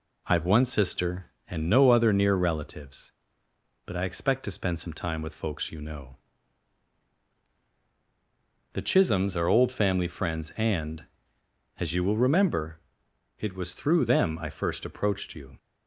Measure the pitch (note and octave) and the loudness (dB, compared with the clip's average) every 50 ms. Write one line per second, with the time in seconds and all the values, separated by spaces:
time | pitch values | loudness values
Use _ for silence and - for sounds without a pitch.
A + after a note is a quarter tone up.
0 | _ _ _ _ _ - F2+ E2+ D#2 F2 G2+ A#2+ C3 - - - G2+ - - - | _ _ _ _ _ 0 0 2 4 4 4 4 4 2 0 0 0 0 0 -2
1 | F#2 F2 F2+ F#2 F#2 _ _ _ _ - F#2 E2 D#2+ E2+ G2+ C3 C#3 B2+ A#2+ A#2+ | -2 -2 -2 -4 -8 _ _ _ _ -6 -4 -2 0 2 4 6 6 6 6 6
2 | A#2 A2 G2+ G2 G2+ G2+ G2 F#2 F2+ E2+ D#2+ D#2 D2+ - - D#2 D2 C#2 - - | 4 4 4 4 4 4 4 4 2 2 0 -2 -6 -8 -10 -12 -12 -12 -16 -18
3 | - - _ _ _ _ _ _ _ _ _ _ _ _ _ _ _ - F2+ F2 | -20 -20 _ _ _ _ _ _ _ _ _ _ _ _ _ _ _ -6 -4 -2
4 | F#2 F#2 - - - - C3+ - - G#2 - - - F2+ E2+ D#2+ - E2 D2 - | -2 -2 -4 -2 0 0 0 0 -2 -6 -6 -2 -2 -2 -2 -2 -4 -6 -6 -4
5 | - F2 D#2+ D#2+ D#2 D#2+ - - - D#2 D2 - - - E2+ D#2 D2+ D#2 D#2 D2 | -4 -4 -4 -4 -4 -6 -8 -6 -6 -6 -4 -6 -8 -8 -8 -8 -8 -8 -8 -10
6 | C2+ C2 C2 _ _ _ _ _ _ _ _ _ _ _ _ _ _ _ _ _ | -10 -14 -18 _ _ _ _ _ _ _ _ _ _ _ _ _ _ _ _ _
7 | _ _ _ _ _ _ _ _ _ _ _ _ _ _ _ _ _ _ _ _ | _ _ _ _ _ _ _ _ _ _ _ _ _ _ _ _ _ _ _ _
8 | _ _ _ _ _ _ _ _ _ _ _ _ _ _ _ G2+ F#2+ - - F#3+ | _ _ _ _ _ _ _ _ _ _ _ _ _ _ _ -4 -4 2 4 4
9 | F#3+ D3 A2 F#2 F#2+ G2 E2+ F2 E2+ F2 G2 A#2+ B2+ A#2 - - G#2+ F#2+ F#2 F#2 | 4 4 2 2 2 0 0 0 2 4 4 4 4 2 2 0 2 2 2 2
10 | F2+ E2+ - - G2 E2+ D#2+ D#2+ D#2+ - - - A2 A2+ G2+ E2 D#2 D#2 D#2+ D#2 | 0 -2 -2 -4 -4 -2 -2 -4 -6 -6 -4 -2 0 0 0 0 -2 -4 -8 -10
11 | - _ _ _ _ _ _ _ _ _ _ _ _ _ _ - F2+ D#2 E2 F2+ | -12 _ _ _ _ _ _ _ _ _ _ _ _ _ _ -4 -4 -2 0 0
12 | F2+ F#2+ G#2+ A2 B2 B2+ D3 F#3 G3+ E3 F#2 D#2+ D#2 D#2+ D#2+ - _ _ _ _ | 0 0 2 2 2 2 4 2 2 2 0 -2 -4 -6 -10 -18 _ _ _ _
13 | _ _ _ _ _ _ _ _ - G#2 F#2 F#2 F2+ - - - - C#3+ E3+ E3+ | _ _ _ _ _ _ _ _ -6 -6 -4 -4 -6 -6 -8 -4 0 0 2 2
14 | B2 G2 B2+ D#3 A2+ E2+ E2+ F2 D#2+ D2+ - - G2+ F2 D#2+ - - - - - | 4 2 2 2 2 0 -2 -4 -6 -8 -6 -4 -4 -4 -4 -4 -8 -10 -6 -2
15 | - G#2 G2 - - - - - C2+ C2+ C2+ - _ _ _ _ _ | -2 0 0 -2 -6 -12 -12 -12 -12 -14 -16 -20 _ _ _ _ _